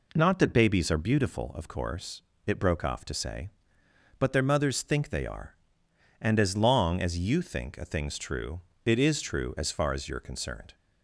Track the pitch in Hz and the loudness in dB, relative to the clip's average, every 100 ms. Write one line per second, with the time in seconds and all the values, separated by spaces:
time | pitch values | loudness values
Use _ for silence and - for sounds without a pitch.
0 | _ 156 165 190 156 123 113 120 - 80 | _ 2 2 6 4 6 6 4 2 0
1 | 90 143 123 - 60 - - - 58 - | 2 0 0 -4 -8 -10 -10 -6 -6 -6
2 | - - _ _ - 101 95 82 76 60 | -10 -16 _ _ -4 0 2 2 -2 -4
3 | - - 64 55 87 _ _ _ _ _ | -8 -8 -6 -8 -12 _ _ _ _ _
4 | _ _ 131 139 131 143 143 123 - 147 | _ _ 0 2 2 2 2 -2 -2 -2
5 | 147 73 60 52 - _ _ _ _ _ | 0 -4 -4 -8 -12 _ _ _ _ _
6 | _ _ 110 110 98 101 110 131 85 90 | _ _ 2 4 4 4 4 6 4 2
7 | 87 87 92 160 170 71 64 - 73 82 | 0 0 0 0 -2 -6 -8 -10 -6 -4
8 | 73 - - 64 58 85 - _ - 113 | -4 -8 -6 -6 -6 -10 -14 _ 0 2
9 | 147 151 - 71 62 - 73 - 73 67 | 2 0 -4 -4 -4 -4 -6 -2 -2 -2
10 | 71 65 - 64 - 57 - _ _ _ | -6 -10 -10 -10 -10 -10 -16 _ _ _